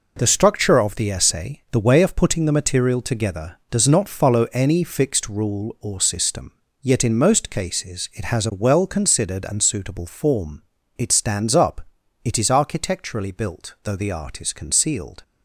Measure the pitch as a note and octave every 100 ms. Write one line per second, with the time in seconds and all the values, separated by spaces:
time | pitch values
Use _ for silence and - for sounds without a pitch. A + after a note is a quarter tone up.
0 | _ - A#2+ - G3 G3+ - C#3+ G#2 -
1 | G#2 F#2 - E2+ F#2 D3 _ A#2+ G#2 C#3
2 | F3+ - F3+ - D#3 D3 - C3 B2+ B2
3 | - A2+ G#2 E2+ D#2+ - _ A#2+ C3 D#3
4 | G3+ - C#3 A#2 A#2 B2 C3+ E3+ E3+ -
5 | C3+ - - G#2 G#2+ G2+ G#2+ - G#2+ F#2+
6 | - F2 - - C2+ _ _ _ B2 B2+
7 | B2 A2+ E3 A3+ - A2+ F2 - F#2+ F2+
8 | - - - A#2 G#2+ F#2+ A#2 D#3 F#3 G3+
9 | G#3 - F#2+ F#2 - G#2 - G#2 - -
10 | - - D3+ A#2+ D#2+ D2 _ _ _ -
11 | - - A#2 G2+ A2 D3 G2+ - - _
12 | _ _ A#2 A2 G#2+ C3 D3 D#3+ - -
13 | - A2+ G2 F2+ G#2+ E2 - - - G2
14 | G2+ E2+ D2 - E2+ - D2 - D#3 B2+
15 | D2 - _ _